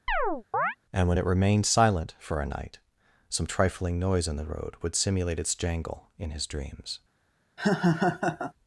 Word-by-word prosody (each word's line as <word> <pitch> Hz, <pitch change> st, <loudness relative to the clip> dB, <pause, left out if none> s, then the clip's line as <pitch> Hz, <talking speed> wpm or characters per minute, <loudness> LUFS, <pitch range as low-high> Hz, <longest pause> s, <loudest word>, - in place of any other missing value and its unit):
And 90 Hz, -2 st, +2 dB
when 90 Hz, +1 st, +3 dB
it 90 Hz, -, +1 dB
remained 100 Hz, +3 st, +4 dB
silent 105 Hz, -7 st, +5 dB
for -, -, -4 dB
a -, -, -3 dB
night, -, -, -9 dB, 0.5 s
some 85 Hz, -, -1 dB
trifling 90 Hz, -2 st, 0 dB
noise 90 Hz, -2 st, +1 dB
in 75 Hz, -3 st, -4 dB
the 75 Hz, +1 st, -7 dB
road -, -, -8 dB
would 85 Hz, 0 st, -4 dB
simulate 90 Hz, -4 st, +1 dB
its -, -, +1 dB
jangle 85 Hz, -2 st, -5 dB
in 80 Hz, -, -8 dB
his 75 Hz, -1 st, -4 dB
dreams. 75 Hz, -3 st, -8 dB
90 Hz, 145 wpm, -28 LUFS, 80-95 Hz, 0.5 s, silent